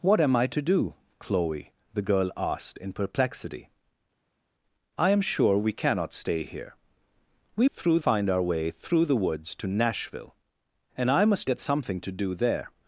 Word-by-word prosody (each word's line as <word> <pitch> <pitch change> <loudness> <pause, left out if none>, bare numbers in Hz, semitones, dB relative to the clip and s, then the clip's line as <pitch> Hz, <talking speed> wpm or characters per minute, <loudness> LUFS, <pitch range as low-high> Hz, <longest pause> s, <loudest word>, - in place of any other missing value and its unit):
"What 200 +4 +5
am 140 -5 +4
I 120 +1 +3
to 150 +2 -3
do, 150 - +1 0.2
Chloe?" 80 -5 -3 0.2
the 105 - -1
girl 95 -2 +1
asked - - -4
in 95 0 -9
perplexity. 105 +6 -3 1.3
"I 180 - +4
am 200 0 +4
sure 100 - +3
we 110 +1 +1
cannot - - -1
stay 80 -2 0
here. - - -12 0.8
We 245 +4 +5
through 170 -11 +2
find 105 -10 +1
our 90 0 +2
way 80 -2 -1
through 165 - +1
the 140 -6 +2
woods 80 -3 -2
to - - -6
Nashville, 115 +4 -2 0.6
and 125 0 +1
I 165 +9 +5
must 210 -8 +3
get 125 -2 0
something 140 -11 0
to 95 - -7
do 95 0 -3
there." 120 +6 -1
110 Hz, 170 wpm, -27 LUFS, 95-150 Hz, 1.3 s, What